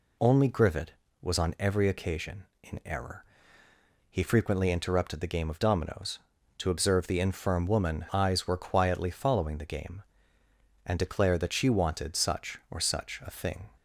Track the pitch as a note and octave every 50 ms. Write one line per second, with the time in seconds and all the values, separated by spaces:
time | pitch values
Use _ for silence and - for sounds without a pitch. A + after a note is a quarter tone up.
0 | _ _ _ _ A#2 A#2+ C3 C#3 C#3 B2+ - - A#2 G2 D#2 D2+ D#2 - - _
1 | _ _ _ _ - F2 F2 - E2+ E2 - - F#2+ G2+ G2 G#2 G2+ G2 F#2+ -
2 | - F#2+ E2 - - - - G2+ - _ _ _ - - - - _ - D#2 A#2+
3 | A#2+ - - - - _ _ _ _ - - - - _ _ _ _ _ _ _
4 | _ _ _ F#2+ F#2 - - A2+ - - G2+ F#2 F#2+ F#2 F2 F2 - - F#2 F2+
5 | F2 - - D#2 F2+ E2+ - E2+ D#2+ D#2 D#2 - - A2 G#2+ F2 - - - -
6 | - - - - _ _ _ _ _ _ _ - - F#2 F2+ E2 - G2+ F#2+ F#2
7 | F2 - F#2+ F2 F#2 F#2+ F2+ - - G2+ F#2 F2 F2+ F2+ A2 G#2+ F#2 E2 D#2 D#2
8 | E2 - - G2 G2 F#2+ F#2+ - - - F#2 - - - - F#2+ F#2 F#2 F2+ F2
9 | F2 F2+ - - - C3+ C3 G2+ D#2+ D2+ D2+ D#2+ - - D#2 C#2+ D2 - F2+ G2
10 | - _ _ _ _ _ _ _ _ _ _ _ _ _ _ _ _ - F2 E2
11 | F#2 - - - G2+ F#2 F2+ E2 F2 F2 - - - C3 A#2 G2 F2 D#2+ D#2 -
12 | - D#2 - - - - D#2+ - - - - - _ _ - E2+ - - - -
13 | - - - - - - - - - F2+ - - G2 - _ _